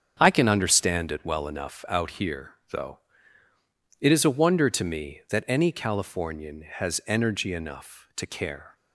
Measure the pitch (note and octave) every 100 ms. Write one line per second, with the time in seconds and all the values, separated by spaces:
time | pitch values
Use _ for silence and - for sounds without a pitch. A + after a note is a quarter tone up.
0 | _ _ E3+ F#3 A#2 G#2 F#2 - F#2+ F2
1 | E2 D2+ E2+ D#2 D2 D2 C#2+ - - F2+
2 | E2+ - F2+ C#2 C2+ _ _ - C2+ D2
3 | _ _ _ _ _ _ _ _ _ _
4 | C#3+ D#3 D#3+ C3 E3 F3+ C3+ - F#2 D#2+
5 | D2 C#2 _ G#2+ - C3 E3+ - A2+ G2+
6 | F#2+ F#2 E2 D#2 D2+ D2+ D#2 - F#2 D#2+
7 | - A2 A#2 G2 G2 F2 D#2 C#2 - -
8 | _ - - - E2+ C#2+ - _ _